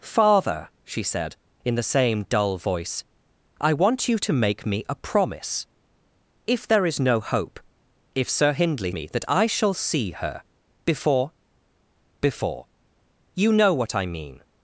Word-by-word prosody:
"Father," 210 -3 +3
she - - -5
said, - - -3 0.3
in 120 -1 0
the 120 - -1
same 115 -5 +2
dull 100 -1 0
voice, 90 -2 -3 0.6
"I 155 +1 +3
want 205 - +2
you 230 - +3
to 200 - 0
make 105 -6 +1
me 105 0 -2
a - - -2
promise. - - -1 0.8
If 245 0 0
there 210 -5 +4
is 155 -3 -2
no 125 -4 +3
hope, 110 - -3 0.6
if 130 -1 0
Sir 145 0 +4
Hindley 140 - 0
me 80 -4 -6
that 120 - -3
I 220 +4 +4
shall 210 -2 +2
see 130 - -1
her - - -7 0.4
before 145 -2 +1 0.9
before - - -2 0.7
you 205 +4 +3
know 210 -3 +6
what 125 -7 -1
I 100 -3 0
mean." 80 -7 -10
130 Hz, 150 wpm, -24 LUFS, -, 0.9 s, know